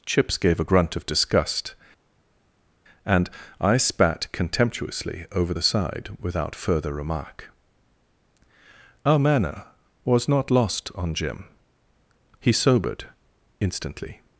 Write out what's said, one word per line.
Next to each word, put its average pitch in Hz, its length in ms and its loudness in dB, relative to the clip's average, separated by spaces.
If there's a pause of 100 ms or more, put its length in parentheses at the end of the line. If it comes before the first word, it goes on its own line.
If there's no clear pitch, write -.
Chips - 320 0
gave 85 220 2
a 80 60 -2
grunt 87 340 2
of - 100 -8
disgust, - 680 -2 (1300)
and 90 240 2 (300)
I 107 180 2
spat - 540 0
contemptuously - 1000 -4
over 87 220 0
the 85 100 4
side - 480 -2 (100)
without 85 360 -4
further 78 380 0
remark. 73 580 -6 (1500)
Our 151 140 6
manner 131 460 2 (400)
was 123 240 2
not 139 220 0
lost 123 440 2
on 85 200 -4
Jim. - 320 -6 (920)
He 123 120 2
sobered 113 540 2 (540)
instantly. - 600 -6 (180)